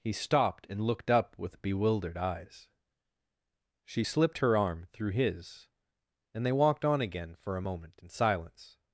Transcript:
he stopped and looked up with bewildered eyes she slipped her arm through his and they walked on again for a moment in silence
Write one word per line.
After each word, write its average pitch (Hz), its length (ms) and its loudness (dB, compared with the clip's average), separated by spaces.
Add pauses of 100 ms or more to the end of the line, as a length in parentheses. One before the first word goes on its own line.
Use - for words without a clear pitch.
he 110 120 -2
stopped - 540 0
and 101 140 -4
looked 113 300 0
up 120 260 2
with - 240 -10
bewildered 98 560 0
eyes - 540 -6 (1120)
she - 200 -4
slipped 156 380 0
her 117 180 4
arm 87 380 0
through 104 180 -4
his 92 580 -4 (680)
and 117 100 -4
they 127 60 0
walked 147 340 2
on 147 160 2
again 87 320 -6
for 95 220 -6
a 95 120 -4
moment 85 380 -8
in 87 60 -20
silence - 680 -2 (160)